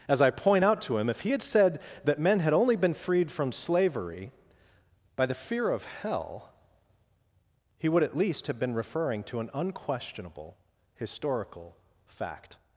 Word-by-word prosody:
As 140 0 +3
I 135 -2 +8
point 195 +3 +4
out 215 +2 +5
to - - -1
him, 110 +2 0
if 115 - -3
he 220 +7 0
had 275 - +1
said 195 -4 +4 0.2
that 145 0 +2
men 195 +5 +4
had 155 -2 +2
only 235 +6 +5
been 185 -5 +2
freed 180 -1 0
from 145 -7 -2
slavery 115 - -1 0.8
by 130 - +3
the 130 - -3
fear 235 - -3
of - - -3
hell, - - -7 1.2
he 160 - 0
would 170 -1 +5
at 145 0 -3
least 180 -5 0
have 115 - -4
been 125 -1 -1
referring 115 -2 -3
to 120 +1 -7
an 115 - -6
unquestionable 130 - -7 0.4
historical 85 0 -6 0.3
fact. - - -11
155 Hz, 165 wpm, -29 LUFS, 120-185 Hz, 1.2 s, I